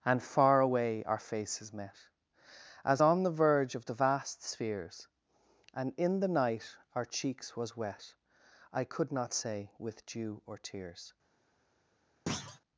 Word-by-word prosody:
And 125 -1 +3
far 135 -1 +7
away 120 -4 +2
our 110 0 -1
faces 110 -1 -5
met 100 -2 -13 0.7
As 135 +3 +5
on 170 +5 +7
the 180 - +3
verge 150 -5 +4
of 120 -2 -8
the 125 - -5
vast 135 +3 +1
spheres; 105 -7 -6 0.7
And 130 0 -3
in 180 +3 +2
the 195 - +2
night 120 -9 0 0.2
our 125 -1 -1
cheeks 125 0 -5
was 115 0 -6
wet, 105 -4 -8 0.6
I 130 0 -1
could 165 +4 -3
not 125 -3 -3
say 105 -4 -3
with 110 0 -10
dew 110 -2 -8
or 105 - -12
tears. 95 -4 -12
120 Hz, 140 wpm, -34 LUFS, 110-135 Hz, 0.7 s, far